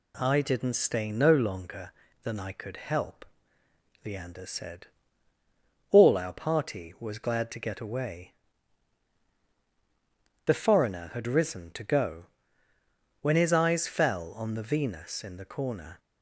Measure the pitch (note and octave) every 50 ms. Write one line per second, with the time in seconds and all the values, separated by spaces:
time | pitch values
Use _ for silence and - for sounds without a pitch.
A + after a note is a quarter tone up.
0 | _ _ - - B2+ C3 C#3 D3 C#3 - C3+ A#2 - B2+ A#2+ - - - - A#2
1 | G#2+ G#2+ G#2+ A2+ C3+ D#3+ D#3+ C#3+ A#2 G#2 F#2 F#2 F#2 F2 - F#2+ F#2 - _ _
2 | _ _ _ _ _ A#2+ A2 G2+ F#2+ F#2+ F#2+ - - G2 F2+ - - - D3+ D3
3 | G2 - - _ - - _ _ _ _ _ _ _ _ _ _ _ _ _ _
4 | _ A2 G2+ F#2 F2 F2 F2 F#2 F#2 - - - - E2+ F2 F2+ - - _ _
5 | _ _ _ _ _ _ _ _ _ _ _ _ _ _ _ _ _ _ - G3+
6 | G3 D3 G#2+ F#2 F2+ F2+ F2+ - - D#3+ D#3+ D#3 C3+ - - G2 E2+ E2 E2+ -
7 | A#2 A2 G#2+ A2 - B2 A#2 A#2 A#2 A2+ - A#2 - A2+ G2+ - A#2+ G#2 A2+ C3
8 | C3 A2 E2+ F2 F#2 - _ _ _ _ _ _ _ _ _ _ _ _ _ _
9 | _ _ _ _ _ _ _ _ _ _ _ _ _ _ _ _ _ _ _ _
10 | _ _ _ _ _ _ _ _ _ - D3+ - - A3+ G#3+ F#3 C3+ G#2+ F#2 F2
11 | E2+ E2 - B2 A2 A#2+ B2+ D#3 D#3+ - - F#2 E2+ E2+ - - G#2+ - C#3+ C#3+
12 | B2 E2+ D#2 E2+ F#2 _ _ _ _ _ _ _ _ _ _ _ _ _ _ _
13 | _ _ _ _ - D3 D3+ E3 E3+ D#3+ E3+ D#3+ E3 E3 E3+ E3 - - - -
14 | D#3+ C3 G2+ F2 E2 E2+ F#2 G#2+ A2 A2 A2 A2+ G#2+ A2 D3 D#3 D3 A#2+ F2+ D#2
15 | - - - - - G2 F2+ F2+ F#2+ _ - - C#3 B2+ A#2 F#2 D#2 D#2 F2+ -
16 | _ _ _ _